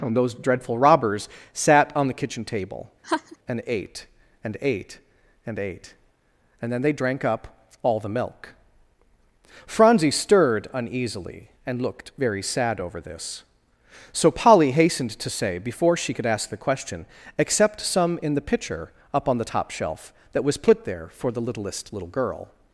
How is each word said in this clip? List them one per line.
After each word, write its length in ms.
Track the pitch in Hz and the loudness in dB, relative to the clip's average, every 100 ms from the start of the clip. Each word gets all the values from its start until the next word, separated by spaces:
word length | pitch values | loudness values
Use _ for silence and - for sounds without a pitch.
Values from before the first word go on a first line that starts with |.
And 160 | 131 117 | 0 0
those 160 | 123 | 0
dreadful 440 | 107 135 123 - 120 | -2 0 0 -2 2
robbers 520 | 139 160 113 101 - - - | 6 6 4 -4 -8 -18 -16
sat 380 | - - 147 139 | -2 6 6 6
on 120 | 147 135 | 0 -2
the 60 | |
kitchen 300 | - 123 - | -2 -8 -8
table, 480 | 107 110 95 - - _ - 320 - - - | -8 -8 -8 -12 -16 _ -4 -4 -4 -16 -8
and 140 | 117 127 | -8 -4
ate, 400 | 110 - - - _ _ _ | -4 -4 -16 -20 _ _ _
and 140 | 113 98 | -10 -4
ate, 380 | 139 104 - - _ _ _ _ - | -2 -2 -6 -20 _ _ _ _ -10
and 120 | 101 | -6
ate. 360 | 98 85 - _ _ _ _ _ _ _ | -6 -8 -18 _ _ _ _ _ _ _
And 120 | 117 | -6
then 100 | 123 | -2
they 100 | 147 | -2
drank 320 | 147 131 139 | 0 -4 -2
up 240 | 123 113 - _ _ - | -2 -2 -6 _ _ -4
all 180 | 127 110 | 0 0
the 80 | 104 | -2
milk." 460 | 117 113 - - - _ _ _ _ _ _ _ _ _ - - | -4 -6 -10 -20 -20 _ _ _ _ _ _ _ _ _ -20 -8
Phronsie 440 | - 220 226 156 | 6 8 8 4
stirred 580 | - - 202 143 107 - | 0 4 6 6 2 -4
uneasily, 760 | 131 113 127 120 104 85 - 113 _ | -8 -6 -4 -4 -6 -12 -16 -20 _
and 160 | - 123 | -8 -4
looked 300 | 123 - - - | -4 -6 -20 -4
very 240 | 127 98 | -2 -2
sad 380 | 92 - 120 110 | -4 -2 -2 -2
over 200 | 87 85 | -8 -10
this; 440 | 85 82 - - _ _ _ _ _ - - | -12 -12 -12 -14 _ _ _ _ _ -20 -12
so 200 | - 165 | 2 2
Polly 400 | - 240 208 143 | 6 8 8 8
hastened 380 | 139 165 - 123 | 4 2 2 -6
to 200 | - 131 | -6 -10
say, 280 | - 107 90 | -4 -4 -4
before 380 | 113 - 170 170 | -8 0 2 2
she 160 | - | -4
could 140 | 135 117 | -4 -2
ask 240 | 107 - | -2 -4
the 60 | 107 | -6
question, 500 | - 135 - 87 - - - - | -4 -4 -6 -12 -14 -20 -10 -4
"except 420 | 151 - 208 - | 0 4 2 2
some 380 | - 190 170 175 | -2 0 0 0
in 140 | 151 | -2
the 60 | 143 | -2
pitcher 500 | - 240 - 82 80 _ _ | -2 -4 -2 -10 -10 _ _
up 140 | 139 139 | -2 0
on 100 | 123 | -2
the 60 | |
top 280 | 110 - - | -2 -4 -4
shelf, 440 | - 87 78 - _ _ | -6 -6 -6 -14 _ _
that 120 | 135 | -2
was 120 | 135 - | -2 0
put 300 | - 220 - | 4 2 0
there 240 | 87 82 | -8 -12
for 200 | - 131 | -6 -6
the 120 | 117 | -4
littlest 500 | 117 113 98 - - | -6 -6 -8 -10 -12
little 160 | 104 85 | -12 -8
girl." 400 | 135 117 80 98 _ _ | -4 -4 -6 -14 _ _